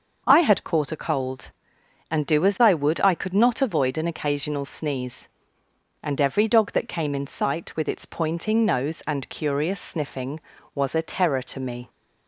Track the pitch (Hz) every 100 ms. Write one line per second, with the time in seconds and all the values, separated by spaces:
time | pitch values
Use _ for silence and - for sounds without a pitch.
0 | _ _ - 302 277 196 - 160 143 160
1 | - 143 131 131 - _ _ _ _ _
2 | _ 156 147 151 185 196 226 160 143 160
3 | 196 175 180 190 240 - 247 165 131 143
4 | 170 - 147 143 147 143 139 - 156 135
5 | 127 - - _ _ _ _ _ _ _
6 | 147 143 139 208 214 226 202 - - -
7 | 151 139 143 - 135 160 - - 147 -
8 | - - 160 165 - 220 220 131 139 160
9 | - 143 - - 151 143 156 196 - 165
10 | 143 135 127 156 _ - _ - 139 160
11 | - - 175 135 - 135 131 120 120 _
12 | _ _